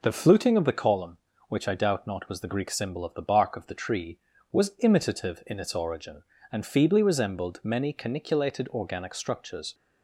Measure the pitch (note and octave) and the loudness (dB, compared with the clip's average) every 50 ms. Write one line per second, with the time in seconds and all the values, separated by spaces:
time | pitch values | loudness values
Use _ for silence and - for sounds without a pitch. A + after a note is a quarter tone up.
0 | - A2+ - - - D#3+ G3 G#3+ - B3 A3+ G#3+ D#3+ C3+ - - - A2+ G#2 F#2+ | 0 -2 -2 4 8 8 8 8 8 4 4 4 2 2 0 2 2 2 2 2
1 | F2+ E2+ E2 _ _ _ _ _ _ _ A2 G#2 - G#2 F#2+ F2+ G#2 G#2 G2+ - | -2 -10 -14 _ _ _ _ _ _ _ -6 -4 -2 -2 -2 0 0 0 0 -2
2 | - A2 G2 F#2+ - - G2 F2+ - F2+ G2 G2 F#2 - - - G#2 F#2+ F2+ F2 | -4 -8 -8 -8 -6 -8 -8 -8 -6 -4 -4 -4 -4 -4 -4 -4 -4 -6 -6 -8
3 | F2 E2+ _ - E2 - G2+ G#2 G2 - - F2 - - - - - - A#2 F#2 | -8 -8 _ -8 -2 2 4 4 4 2 -2 -14 -12 -12 -12 -10 -4 -2 -2 -2
4 | E2 E2 E2+ _ _ _ _ _ _ _ - - G3+ G3+ - _ - A3+ G#3 D#3+ | -2 -8 -14 _ _ _ _ _ _ _ 0 0 0 0 0 _ 4 6 6 6
5 | - - G2 - - F#2 E2+ - - - G#2 G2 F2 - - F2+ E2 E2 E2 D#2 | 4 0 -4 -2 -4 -6 -6 -6 -10 -10 -8 -8 -6 -6 -4 -4 -4 -4 -6 -8
6 | - D#2+ D2+ - _ _ _ _ - - - G#2+ G#2 - - C#3 D3 D#3+ G3 G#3+ | -10 -16 -18 -18 _ _ _ _ -16 -8 -8 -6 -6 0 2 4 4 6 6 4
7 | G#3+ G3+ E3+ C#3 A2+ G2 F#2+ F2 F2 F2+ F2+ - - A2 A2+ B2 C3+ D3 D3 - | 4 4 2 2 0 -2 -2 -4 -6 -6 -6 -6 -4 -4 -2 -2 -2 -4 -6 -6
8 | - - B2+ C3 _ - D#3+ D3 C#3+ C#3 - - B2+ - - A#2 G2 - F#2 F2+ | -6 -6 -6 -6 _ 0 0 0 0 0 -2 -4 -8 -6 -4 -6 -6 -4 -6 -8
9 | F#2 F2+ - - - - B2 - - - - E2+ D#2 - - _ _ _ _ _ | -8 -8 -10 -8 -6 -6 -6 -6 -8 -12 -12 -10 -10 -12 -14 _ _ _ _ _